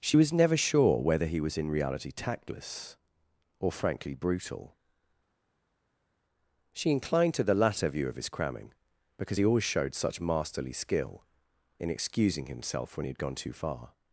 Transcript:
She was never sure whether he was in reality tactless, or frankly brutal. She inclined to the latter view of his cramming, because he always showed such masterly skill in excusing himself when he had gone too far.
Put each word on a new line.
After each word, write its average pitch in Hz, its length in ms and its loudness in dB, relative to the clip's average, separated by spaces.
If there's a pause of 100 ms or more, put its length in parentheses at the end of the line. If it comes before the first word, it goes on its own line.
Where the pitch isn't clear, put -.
She - 140 4
was 151 160 8
never 165 240 6
sure 127 440 4
whether 80 260 2
he 80 160 -2
was 76 160 -2
in 78 120 -2
reality 73 420 -2
tactless, - 840 -10 (640)
or 92 100 0
frankly 76 460 -2
brutal. - 640 -4 (2000)
She 160 200 0
inclined 165 420 2
to 123 80 0
the 98 160 4
latter 104 300 2
view 69 200 -2
of 60 60 -6
his 64 140 -8
cramming, 65 440 -6 (460)
because 95 200 -2
he 101 80 4
always 113 200 4
showed 69 300 -2
such - 260 -4
masterly 78 520 -2
skill 64 520 -4 (540)
in 82 100 -4
excusing 82 580 0
himself 62 520 -8
when 76 80 -4
he 67 60 -4
had 65 80 -12
gone 67 160 -4
too 65 180 -8
far. 64 400 -8 (200)